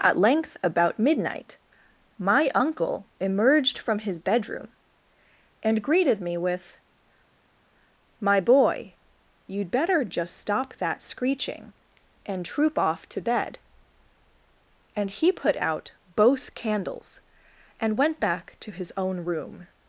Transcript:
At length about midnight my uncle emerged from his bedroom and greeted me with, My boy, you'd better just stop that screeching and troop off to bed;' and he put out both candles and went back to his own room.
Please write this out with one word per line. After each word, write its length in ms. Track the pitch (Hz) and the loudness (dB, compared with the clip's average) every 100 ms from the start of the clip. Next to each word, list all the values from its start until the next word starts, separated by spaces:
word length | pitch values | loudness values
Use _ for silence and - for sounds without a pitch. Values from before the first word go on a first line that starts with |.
At 140 | 190 - | 2 4
length 400 | 202 311 311 - | 4 2 -2 -4
about 340 | 175 170 226 - | -2 2 0 2
midnight 640 | 240 311 165 - - - _ _ _ _ _ - | 2 2 -2 -6 -14 -20 _ _ _ _ _ -6
my 320 | 185 233 320 | 0 2 2
uncle 520 | - 285 311 165 - - _ | 0 -2 -2 -2 -2 -8 _
emerged 580 | 190 190 233 302 262 - | -2 2 4 4 2 -2
from 220 | - 214 | -2 -2
his 180 | 202 170 | -2 -4
bedroom 520 | 170 226 - - - _ _ _ _ _ _ _ _ _ | 0 0 0 -10 -12 _ _ _ _ _ _ _ _ _
and 220 | 220 220 | 0 0
greeted 360 | 220 349 311 190 | 2 2 4 0
me 180 | 175 175 | -2 -2
with, 420 | 180 180 - - _ _ _ _ _ _ _ _ _ _ _ _ _ _ | -2 -4 -8 -20 _ _ _ _ _ _ _ _ _ _ _ _ _ _
My 180 | 202 202 | 2 4
boy, 560 | 185 269 214 - - _ _ _ _ _ - | 6 6 6 0 -10 _ _ _ _ _ -8
you'd 240 | 196 180 | -6 -2
better 340 | 254 339 349 | -2 2 0
just 320 | 202 - 170 - | 0 -4 -4 -4
stop 380 | - 208 247 | -2 -2 -4
that 280 | - 170 - | -4 -4 -4
screeching 720 | - - 254 269 - - - _ _ _ _ _ | -6 -2 -2 -2 -4 -8 -16 _ _ _ _ _
and 200 | - 190 | -8 -6
troop 340 | 170 - 302 185 | -4 0 0 2
off 300 | 156 170 - | 0 -2 -6
to 120 | - | -6
bed;' 380 | 175 233 - - _ - _ _ _ _ _ _ _ _ _ _ _ | -2 -2 -2 -10 _ -20 _ _ _ _ _ _ _ _ _ _ _
and 160 | - 196 | -6 -6
he 220 | - 330 | 0 0
put 240 | 359 254 - | 2 -2 0
out 360 | 160 156 - _ _ | -2 -4 -8 _ _
both 400 | - 220 277 - | 4 4 4 -6
candles 680 | - 233 214 180 - - - _ _ _ _ _ _ | -8 -4 -4 -4 -8 -10 -10 _ _ _ _ _ _
and 180 | 220 214 | -2 2
went 220 | 302 311 | 0 0
back 360 | 202 175 - - | -2 -2 -6 -16
to 100 | - | -14
his 220 | 170 175 - | -8 -6 -2
own 280 | 190 180 | -4 -2
room. 420 | 170 160 - 170 175 _ | -4 -4 -6 -14 -20 _